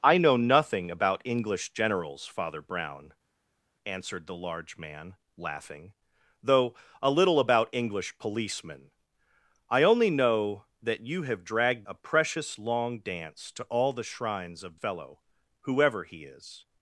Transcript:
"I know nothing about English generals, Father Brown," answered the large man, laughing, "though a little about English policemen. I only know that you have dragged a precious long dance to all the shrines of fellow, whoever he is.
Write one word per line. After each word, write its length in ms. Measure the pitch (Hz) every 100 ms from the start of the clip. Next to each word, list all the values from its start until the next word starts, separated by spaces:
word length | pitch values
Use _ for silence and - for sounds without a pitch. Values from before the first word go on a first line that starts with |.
"I 140 | 143 180
know 180 | 160
nothing 540 | 123 120 139 151 101 87
about 320 | 82 95 95
English 500 | 123 120 107 95 -
generals, 520 | - 110 95 80 69
Father 360 | - - 82 78
Brown," 520 | 73 90 78 71 76 _ _ _ _ _ _ _ 104
answered 400 | 95 - 95 82
the 80 |
large 420 | 87 87 85 80 -
man, 380 | 78 76 85 92 _ -
laughing, 560 | 82 73 - 73 92 _ _ _ _ _
"though 320 | 120 135 123 - - -
a 100 | 135
little 280 | 143 185 156
about 300 | 123 120 113
English 480 | 123 117 101 - -
policemen. 720 | 110 107 104 - 82 71 69 _ _ _ _ _ _ _ _
I 160 | 127
only 260 | 170 240 220
know 540 | 143 123 110 104 101 _ _
that 240 | 117 113 120
you 160 | 180
have 220 | 139 104
dragged 420 | 87 110 123 120
a 100 | 98
precious 640 | 95 - 160 156 160 147 -
long 400 | 110 120 120 117
dance 540 | 101 90 78 - -
to 100 | -
all 280 | - 120 135
the 100 | 120
shrines 600 | 113 - 117 101 87 85
of 140 | 92
fellow, 460 | 82 107 87 67 - _ _ _ _
whoever 420 | - 131 147 107
he 220 | 78 82
is. 400 | 71 65 - - _ _